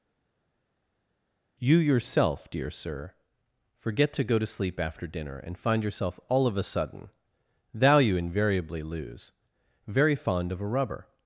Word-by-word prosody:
You 140 Hz, +7 st, +6 dB
yourself, 140 Hz, -8 st, +2 dB
dear -, -, -6 dB
sir, -, -, -8 dB, 0.6 s
forget 145 Hz, +7 st, +1 dB
to -, -, 0 dB
go 115 Hz, 0 st, +2 dB
to 110 Hz, -, -2 dB
sleep 95 Hz, -4 st, -4 dB
after 80 Hz, 0 st, -5 dB
dinner, 75 Hz, -3 st, -8 dB
and 85 Hz, +7 st, -11 dB
find 110 Hz, -1 st, +1 dB
yourself 95 Hz, -4 st, -4 dB
all 130 Hz, +1 st, +3 dB
of 115 Hz, -5 st, 0 dB
a 100 Hz, -, +1 dB
sudden -, -, -5 dB, 0.6 s
(thou 135 Hz, +6 st, +7 dB
you 110 Hz, -10 st, +4 dB
invariably 85 Hz, -3 st, -1 dB
lose) 80 Hz, -2 st, -10 dB, 0.5 s
very 145 Hz, +8 st, +4 dB
fond 90 Hz, -8 st, -2 dB
of 95 Hz, -, -7 dB
a 100 Hz, -, -4 dB
rubber. 130 Hz, +5 st, -3 dB
105 Hz, 145 wpm, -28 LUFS, 90-125 Hz, 0.6 s, thou